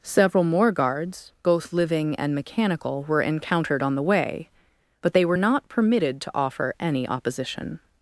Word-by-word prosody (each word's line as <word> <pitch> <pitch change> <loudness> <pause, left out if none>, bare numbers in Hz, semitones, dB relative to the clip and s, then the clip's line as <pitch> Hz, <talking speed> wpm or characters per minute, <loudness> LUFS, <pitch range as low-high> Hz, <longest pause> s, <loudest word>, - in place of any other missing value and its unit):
Several 190 -2 +4
more 180 +8 +4
guards, 150 +3 -3
both 170 -2 +1
living 165 -3 0
and 145 +1 -2
mechanical, 150 -2 -2
were 155 0 +1
encountered 155 -2 -1
on 135 0 0
the 135 - -2
way, 165 -1 0 0.5
but 175 0 0
they 185 -1 +6
were 175 +1 +2
not 220 +10 +2
permitted 220 - +1
to - - -8
offer 135 -1 -2
any 140 -7 -2
opposition. 125 +1 -5
165 Hz, 155 wpm, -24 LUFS, 140-180 Hz, 0.5 s, they